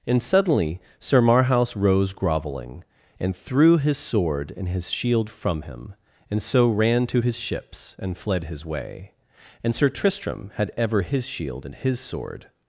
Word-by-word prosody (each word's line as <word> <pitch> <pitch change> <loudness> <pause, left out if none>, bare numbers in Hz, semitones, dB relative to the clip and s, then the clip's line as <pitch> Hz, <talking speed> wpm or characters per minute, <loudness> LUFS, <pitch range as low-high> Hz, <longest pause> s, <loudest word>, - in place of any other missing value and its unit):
And 125 0 +3
suddenly 150 - +2 0.2
Sir 130 -3 +4
Marhaus 120 0 +4
rose 95 -1 +2
grovelling, 75 -9 -4 0.3
and 95 0 -2
threw 155 - +5
his 145 -1 +1
sword 85 - -1
and 95 -3 -6
his 90 -1 -3
shield 115 -3 0
from 80 -7 -3
him, 75 +7 -13 0.4
and 105 +1 -1
so 120 +3 +4
ran 115 +3 +3
to 120 -1 +1
his 120 0 -1
ships 115 - -6
and 95 -2 -5
fled 90 -5 -3
his 80 -1 -9
way, 80 -2 -8 0.5
and 115 0 0
Sir 140 +3 +3
Tristram 190 - -2
had 105 -1 -2
ever 110 -3 +1
his 135 +4 -2
shield 70 - -6
and 70 - -11
his 130 -2 -2
sword. 130 - -7
110 Hz, 165 wpm, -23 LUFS, 90-125 Hz, 0.5 s, threw